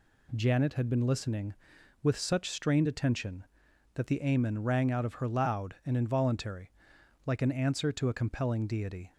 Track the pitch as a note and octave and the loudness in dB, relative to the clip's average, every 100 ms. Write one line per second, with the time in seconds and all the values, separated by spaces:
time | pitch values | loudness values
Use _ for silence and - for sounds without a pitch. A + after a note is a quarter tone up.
0 | _ _ - A#2 A#2+ B2 C#3+ C3 A#2+ B2 | _ _ -8 0 2 4 2 0 0 2
1 | A#2+ C3 - G#2+ G2+ - - - - _ | 2 0 0 -2 -4 -8 -20 -20 -20 _
2 | D3 C3+ - F3+ - - D#3 D3 D3+ C3+ | 0 0 0 -2 -2 -4 2 4 2 0
3 | C3+ A#2 G2+ F#2 - _ _ _ _ - | 0 0 -4 -10 -16 _ _ _ _ -8
4 | A#2+ C#3 C#3 C3+ A2+ G#2+ A2 B2+ C3 B2 | -2 -2 2 2 2 0 0 2 2 0
5 | A#2+ - B2 A#2+ C3 G#2 G2 - - B2 | -2 -2 -2 0 0 -2 -6 -8 -2 0
6 | A#2 C3 C3 A2+ G#2+ F#2 F#2 _ - - | 2 2 2 0 -4 -10 -14 _ -20 -20
7 | - _ - B2+ C3 C3 C3 C3+ D3+ - | -20 _ -4 0 0 2 0 2 -2 0
8 | C3 - A#2+ - B2+ A2+ G#2+ A2 G2 F#2 | -2 0 -2 0 -2 0 0 -2 -4 -8
9 | F2+ | -12